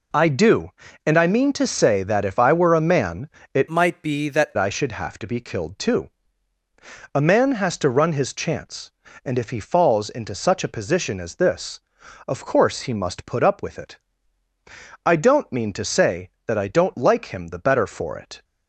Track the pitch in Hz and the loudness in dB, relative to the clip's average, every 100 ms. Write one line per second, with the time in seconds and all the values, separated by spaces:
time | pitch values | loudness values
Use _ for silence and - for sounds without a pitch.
0 | _ 143 165 135 220 127 85 _ - - | _ 2 2 4 4 4 0 _ -20 -6
1 | - 160 170 220 277 277 262 - 143 101 | 2 4 4 2 2 0 -4 2 2 2
2 | 95 104 98 110 127 165 175 165 160 175 | 0 -2 0 2 2 4 4 2 2 0
3 | 95 85 143 - - 135 135 165 175 - | 0 -6 -12 -18 -4 -2 0 2 0 0
4 | 156 147 147 147 147 104 98 - 135 95 | -6 -4 -2 0 0 0 -2 -2 -4 -4
5 | 85 - 101 - - 101 80 - - 240 | -10 -10 -8 -8 -6 -8 -8 -4 -2 -2
6 | 67 _ _ _ _ _ _ _ - - | -4 _ _ _ _ _ _ _ -20 -20
7 | - 139 151 208 269 233 190 - 147 123 | -4 0 4 4 2 0 -4 -2 0 2
8 | 165 143 131 - - 117 - - - _ | 0 0 -4 -6 -6 -6 -8 -18 -18 _
9 | _ - - 127 113 117 - 175 165 107 | _ -12 -4 -4 -4 -10 -2 2 4 2
10 | 107 131 107 101 - 185 107 117 101 175 | -2 -10 -10 -2 0 0 -4 -8 -4 -2
11 | - 98 87 - 175 90 - - _ _ | -2 -8 -10 0 0 0 -12 -16 _ _
12 | - - - 143 - 294 139 - - 110 | -20 -16 -8 -8 0 2 2 0 -6 -4
13 | 90 - - 120 160 - 82 - - - | -4 -8 -8 0 0 0 -10 -12 -16 -20
14 | _ _ _ _ _ _ _ - - - | _ _ _ _ _ _ _ -20 -20 -4
15 | 160 170 240 285 - 123 107 95 - - | 0 4 4 2 0 -4 -4 -6 -4 0
16 | 156 87 92 _ - 107 101 165 185 - | 0 0 -12 _ -4 -2 0 0 0 0
17 | 143 233 - 98 85 87 135 131 95 - | 2 2 -2 -12 -10 -4 0 2 0 -4
18 | 80 50 - - _ _ | -8 -8 -14 -20 _ _